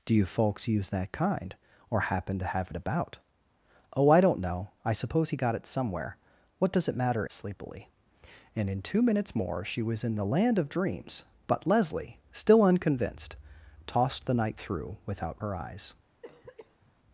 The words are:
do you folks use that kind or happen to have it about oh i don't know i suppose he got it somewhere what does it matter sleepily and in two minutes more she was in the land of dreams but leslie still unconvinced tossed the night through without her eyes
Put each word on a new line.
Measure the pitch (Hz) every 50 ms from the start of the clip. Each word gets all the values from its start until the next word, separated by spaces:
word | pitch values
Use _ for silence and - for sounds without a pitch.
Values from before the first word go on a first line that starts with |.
| _
do | - 117
you | 107 98
folks | - - - 113 107 101 - -
use | 120 107 104 95 -
that | - 95 92 -
kind | - - 165 202 175 - 90 90 - _ _ _ _ _ _ _
or | 120 101
happen | - - 98 92 - - 98 95
to | 92 92 -
have | 95 92 -
it | -
about | 87 - 92 113 175 - - - - _ _ _ _ _ _ _ _ _ _ _ _ _ _ -
oh | - 139 147
i | 151 175
don't | 185 180 139 -
know | 92 87 87 90 101 - _ _ _
i | 113 110
suppose | - - 117 - 160 160 -
he | -
got | 131 131 117 110
it | 98 -
somewhere | - - 139 131 107 90 80 69 - - _ _ _ _ _ _ _ _
what | _ 185 185 -
does | 185 170
it | - 120
matter | 123 127 123 117 110 101 -
sleepily | - - - 104 101 _ - - - - - _ _ _ _ _ _ _ - - - - - _ _
and | 110 104 95
in | 95 95
two | - - - 214
minutes | 247 240 214 202 202 - -
more | 113 92 90 85 90 107
she | - - 123
was | 110 110 117 110 123
in | 117 110
the | 107 101
land | 98 110 165 220 247 240 190
of | 147 143
dreams | - 160 196 151 92 78 - - - - - _ _ _ _
but | - 123 - -
leslie | 160 196 233 202 - 95 80 - - - - _ _
still | - - - - 214 226
unconvinced | 208 185 180 175 - 170 143 120 110 85 - - - - - - - - - - - - - - -
tossed | - - 123 127 135 - - -
the | - 127
night | 117 110 110 107 -
through | - - 101 78 58 - 101 - _
without | - 101 - 85 80 - -
her | 110 104 98
eyes | 85 67 57 55 95 - - - _ _ _ _ _ - - - - _ 494 - - - _ _ _ _ _ _ _ _ _